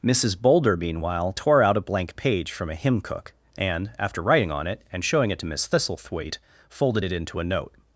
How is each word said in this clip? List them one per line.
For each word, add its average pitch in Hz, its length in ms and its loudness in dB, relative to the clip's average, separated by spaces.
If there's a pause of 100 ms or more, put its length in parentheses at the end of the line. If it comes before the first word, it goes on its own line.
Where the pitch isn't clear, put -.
Missus 117 320 2
Boulder 123 400 4
meanwhile 85 600 -2
tore 147 260 4
out 104 140 6
a 104 60 0
blank 95 340 -4
page 98 380 -2
from 82 160 -6
a 78 60 -6
hymn 123 260 0
cook - 320 -10 (240)
and 95 320 -2 (100)
after 98 220 -4
writing 110 300 2
on 76 160 -4
it, 98 220 -8
and 92 140 -6
showing 127 280 0
it 82 80 -4
to - 60 -8
Miss 78 220 -4
Thistlethwaite, 82 720 -4 (320)
folded 110 360 0
it 90 80 -2
into 87 280 -6
a 85 40 -4
note. 87 300 -2 (220)